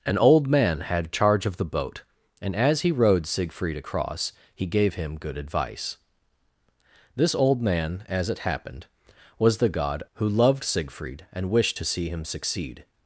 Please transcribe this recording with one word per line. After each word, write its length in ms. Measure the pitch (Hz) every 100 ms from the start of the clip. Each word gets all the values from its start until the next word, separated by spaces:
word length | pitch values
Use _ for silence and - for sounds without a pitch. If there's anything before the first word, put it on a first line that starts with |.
An 120 | - 95
old 300 | 120 156 135
man 320 | 143 104 80
had 300 | - 87 80
charge 340 | - 104 104
of 120 | 104 87
the 80 |
boat, 360 | 87 78 67 - _ _ _ _
and 140 | 101
as 260 | 92 131 151
he 100 | 175
rowed 360 | 139 110 92 80
Siegfried 500 | - 87 - 87 73
across, 560 | - 90 - 82 - _ _
he 100 | -
gave 300 | 92 104 104
him 220 | - 78 76
good 200 | 78 71
advice. 600 | 71 80 62 53 - - _ _ _ _ _ _ _ _ _ _ _
This 200 | 120 151
old 260 | - 135 131
man, 420 | 110 85 80 90 107
as 200 | 95 90
it 100 | -
happened, 480 | - 80 - - - _ _ _ - _
was 220 | 113 107
the 100 | 113
god 320 | 82 73 76 -
Who 120 | - 107
loved 380 | 104 123 139
Siegfried 600 | - 95 71 - 65 71 -
and 200 | 92 92
wished 260 | 113 -
to 100 | -
see 240 | 82 - 82
him 160 | 82
succeed. 640 | 80 82 - - 71 62 - _